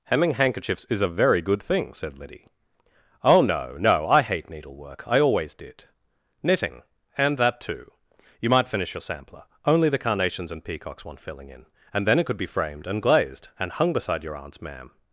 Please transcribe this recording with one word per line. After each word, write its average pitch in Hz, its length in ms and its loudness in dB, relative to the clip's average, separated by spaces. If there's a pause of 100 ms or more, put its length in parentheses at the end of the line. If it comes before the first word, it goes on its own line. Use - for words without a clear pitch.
"Hemming 156 260 2
handkerchiefs 113 580 0
is 104 120 0
a 98 60 2
very 90 360 2
good 98 180 0
thing," - 320 -2
said 73 240 -10
Liddy. - 300 -16 (760)
"Oh 160 200 8
no, 71 340 -2
no! 85 300 4
I 135 160 6
hate 101 260 -4
needlework, 71 580 -14
I 120 120 2
always 104 340 2
did." - 320 -18 (560)
"Knitting?" 95 400 -2 (380)
"And 143 180 2
that, 120 240 0
too." 67 300 -10 (480)
"You 113 100 -2
might 127 200 4
finish 95 260 -4
your - 60 -8
sampler. - 420 -12 (200)
Only 160 260 4
the 135 120 0
carnations 92 500 0
and 80 140 -12
peacocks 78 400 -10
want 71 140 -12
filling 69 300 -12
in; 65 180 -20 (260)
and 101 140 2
then 113 100 6
it 170 100 2
could 117 100 -2
be 90 100 -2
framed 76 400 -4
and 98 160 -2
glazed, 110 460 2 (100)
and 90 140 -4
hung 170 180 2
beside 85 320 -2
your 76 140 -8
aunt's 71 240 -14
ma'am." 67 320 -14 (200)